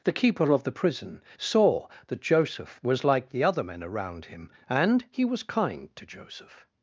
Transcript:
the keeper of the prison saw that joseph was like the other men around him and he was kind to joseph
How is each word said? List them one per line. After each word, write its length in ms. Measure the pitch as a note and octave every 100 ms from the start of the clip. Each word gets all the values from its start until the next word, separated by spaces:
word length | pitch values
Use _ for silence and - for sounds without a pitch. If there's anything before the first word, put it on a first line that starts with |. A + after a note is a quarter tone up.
the 100 | -
keeper 380 | - B3 F#3+ D3+
of 120 | C#3
the 80 | C3+
prison 500 | - F3+ C3 - - - -
saw 500 | - A3 G3+ E2 - - _
that 140 | A#2+
joseph 580 | - D#3+ D3+ - - -
was 200 | A#2+ B2+
like 260 | C#3+ C3+ C3
the 140 | B2+
other 200 | D#3+ E3+
men 200 | F#2 F2
around 420 | E2+ G#2+ F#2+ E2+
him 260 | - E2+ E2 _ _
and 360 | C3 F#3 B3 -
he 140 | -
was 180 | B3 B3
kind 500 | - A3+ E3 D#2 - -
to 80 |
joseph 600 | F2+ F#2+ - - - - _ _